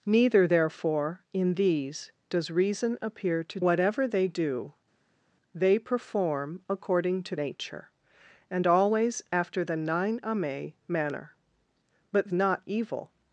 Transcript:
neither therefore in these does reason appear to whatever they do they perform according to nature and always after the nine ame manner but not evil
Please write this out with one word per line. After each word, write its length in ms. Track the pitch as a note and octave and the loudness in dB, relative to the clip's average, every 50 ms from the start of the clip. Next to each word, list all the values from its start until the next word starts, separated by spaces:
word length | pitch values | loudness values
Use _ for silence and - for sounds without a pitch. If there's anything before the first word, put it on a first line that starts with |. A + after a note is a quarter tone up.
| _ | _
neither 420 | G#3 G#3+ A3+ B3 B3+ A3 G3 F3+ | 4 4 4 4 6 6 4 6
therefore 720 | E3 F3 E3+ D#3+ D#3+ - - - E3 D#3 D3+ D3 D#3 F3 F3+ _ _ | 6 4 4 2 0 -2 -4 -4 -2 0 0 -2 -4 -6 -10 _ _
in 220 | - F#3+ F#3 F3+ F3+ | -4 0 0 0 2
these 580 | E3+ G3+ F#3+ E3 D3 C3+ C3+ D3+ - - - _ _ _ _ | 2 2 2 2 0 -2 -6 -10 -12 -16 -16 _ _ _ _
does 200 | - F3 D#3 - | -2 -2 -2 0
reason 480 | - F3 F#3+ G3+ G#3 - B3 A#3 A#3 - - | 0 2 2 2 0 -2 -2 -4 -4 -4 -6
appear 400 | A3 _ - - F3+ E3 E3 E3 | -10 _ -4 -2 -2 -2 -2 -4
to 160 | - - G3 | -6 -6 0
whatever 480 | F3+ F3+ F3 E3+ F3+ G3+ A3 - C4+ | 2 2 2 4 2 0 2 0 -2
they 200 | A#3+ A3 F#3+ F#3 | 0 0 0 0
do 460 | F#3 - F3 D#3+ D3 C3 A#2 A2 D3 _ _ _ _ _ _ _ _ _ _ _ _ _ _ _ _ _ | 0 -2 -2 -2 -2 -2 -4 -6 -10 _ _ _ _ _ _ _ _ _ _ _ _ _ _ _ _ _
they 240 | E3 F#3 F#3+ G3 | 0 2 4 4
perform 840 | A3 A3+ - B3 A#3+ - - - G#3 F#3 E3 D3 C#3 C#3+ D3 E3+ F#3 _ | 2 2 -4 -4 -4 -4 -4 -2 0 0 0 0 -2 -4 -6 -10 -12 _
according 560 | - A3 F#3+ - - F#3 F3 E3+ F3+ F3+ F#3+ F#3 | -6 -6 -6 -2 0 0 0 2 0 -2 -2 -4
to 120 | - F#3 | -6 -6
nature 560 | D3 D3 C3+ - - - - - - - _ _ _ _ _ _ _ - - - _ _ _ | -4 -4 -4 -6 -8 -12 -12 -12 -16 -16 _ _ _ _ _ _ _ -20 -20 -20 _ _ _
and 180 | F3+ F#3 F3+ F3+ | -2 2 4 6
always 560 | E3+ F#3 G3 G#3 A3 A3 A3+ A#3+ A#3 - - _ | 6 6 6 4 2 2 0 0 -2 -6 -6 _
after 320 | - F3+ F3 - - F#3 F3 | -2 -2 -2 -2 -4 -4 -2
the 120 | E3+ E3 | -2 -2
nine 440 | D#3+ D#3 D#3 D#3+ F3 F#3+ G#3+ A3+ A#3 - | -4 -2 -2 -2 -2 -2 -2 -4 -4 -4
ame 500 | A3 A3 G#3 F3 C#3+ C3+ C#3 D3 D3+ - _ _ | -4 -2 -2 -2 -2 -4 -6 -8 -12 -14 _ _
manner 480 | - E3+ E3 D3+ D3 C#3 - - D3+ _ _ _ _ _ _ _ _ _ _ _ _ _ _ _ _ | -4 -2 -2 -2 -2 -4 -8 -12 -16 _ _ _ _ _ _ _ _ _ _ _ _ _ _ _ _
but 180 | - G3+ G3 G3+ | 0 0 0 2
not 300 | F3+ F3+ G3 G3 F#3 - _ | 0 2 2 2 2 -2 _
evil 440 | - G3+ A3+ A3+ - C#3 A#2+ D#3 - _ _ _ _ | -4 -4 -4 -4 -4 -6 -8 -8 -12 _ _ _ _